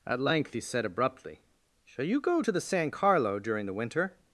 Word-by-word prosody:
At 125 +1 -1
length 140 -1 +1
he 115 - -4
said 120 +1 -2
abruptly: 105 - -3 0.4
"Shall 130 - -6
you 260 - +1
go 345 -1 +2
to 230 -7 +1
the - - -1
San 165 -7 0
Carlo 140 - +3
during 105 0 -3
the 95 - -6
winter?" 145 - -2
135 Hz, 210 wpm, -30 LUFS, -, 0.4 s, Carlo